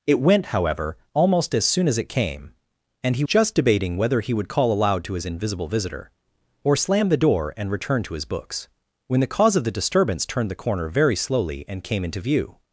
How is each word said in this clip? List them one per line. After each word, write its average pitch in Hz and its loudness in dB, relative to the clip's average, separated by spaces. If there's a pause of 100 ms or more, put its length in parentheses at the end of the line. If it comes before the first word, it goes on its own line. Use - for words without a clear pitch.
It 143 4
went, 175 4
however, 80 -2 (160)
almost 175 2
as 113 0
soon 180 0
as 117 0
it 113 -6
came, 76 -4 (500)
and 127 0
he 135 -2
just 214 2
debating 98 2
whether 120 2
he 120 -2
would 104 -2
call 127 2
aloud 101 2
to 98 -6
his 90 -4
invisible 87 -4
visitor, 92 -4 (540)
or 143 4
slam 196 0
the 156 4
door 92 2
and 101 -6
return 107 -2
to - -8
his 78 -6
books, - -8 (400)
when 127 2
the 135 4
cause 208 2
of 139 2
the 110 -2
disturbance 104 0
turned 113 -2
the 92 -6
corner 90 -2
very 120 2
slowly 85 -2
and 95 -8
came 98 -2
into 90 -4
view. 120 -2 (180)